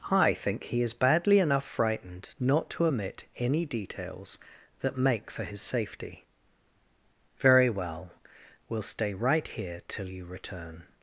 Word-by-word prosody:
I - - +5
think - - -3
he 120 - -1
is 120 -2 0
badly 160 +11 +5
enough 140 -8 +3
frightened 105 -7 -3
not 135 +5 +2
to 170 - +2
omit 120 -12 -1
any 140 +8 +1
details 115 - -7 0.4
that - - -2
make 130 -4 +1
for - - -6
his 100 0 -5
safety." 115 -4 -3 1.1
"Very 130 -1 +8
well, 90 -4 -5 0.6
we'll 110 -2 -3
stay 105 +1 -1
right 130 +10 +1
here 85 -2 -7
till 95 -3 -5
you 95 -1 -10
return. 85 -2 -10
115 Hz, 140 wpm, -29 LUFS, 95-130 Hz, 1.1 s, Very